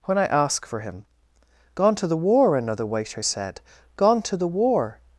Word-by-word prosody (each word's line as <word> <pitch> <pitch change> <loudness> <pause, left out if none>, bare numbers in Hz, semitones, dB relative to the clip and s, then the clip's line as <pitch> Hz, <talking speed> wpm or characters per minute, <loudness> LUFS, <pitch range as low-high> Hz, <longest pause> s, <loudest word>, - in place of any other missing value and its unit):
When 190 +1 -1
I 195 - +3
ask 145 -2 +1
for 115 - -9
him, 105 -2 -13 0.7
"Gone 210 +5 +3
to 190 - -3
the 165 -1 -1
war," 220 - +4
another 115 -3 -3
waiter 110 0 -6
said.... 100 -3 -3 0.4
"Gone 220 +3 +4
to 195 - -4
the 180 -1 -2
war!" 195 - 0
165 Hz, 185 wpm, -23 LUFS, -, 0.7 s, war